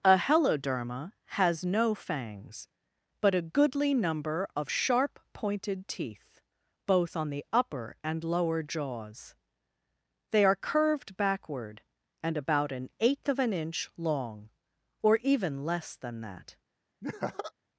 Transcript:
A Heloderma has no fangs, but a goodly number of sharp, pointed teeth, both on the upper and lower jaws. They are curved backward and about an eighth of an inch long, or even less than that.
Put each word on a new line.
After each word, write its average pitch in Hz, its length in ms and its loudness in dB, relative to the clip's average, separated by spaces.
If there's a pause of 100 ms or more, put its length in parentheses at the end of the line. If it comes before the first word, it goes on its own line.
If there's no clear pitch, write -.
A 190 140 8
Heloderma 143 960 0 (120)
has 175 380 0
no 214 300 0
fangs, 110 720 -8 (540)
but 190 140 4
a 180 60 2
goodly 285 520 2
number 160 600 -2
of 147 160 -2
sharp, - 500 0 (140)
pointed 202 560 -4
teeth, - 520 -10 (460)
both 180 300 4
on 156 140 -2
the 143 200 -6
upper 131 500 0
and 160 220 -4
lower 165 400 0
jaws. 123 720 -8 (960)
They 214 140 6
are 196 100 6
curved 302 640 0
backward 139 640 -4 (420)
and 160 140 -2
about 147 340 2
an 127 200 -6 (100)
eighth 262 260 2
of 269 140 0
an 240 120 2
inch 160 440 -4
long, 127 540 -2 (520)
or 214 140 6
even 196 480 0
less 165 320 -4
than 117 240 -8
that. 101 380 -12 (1200)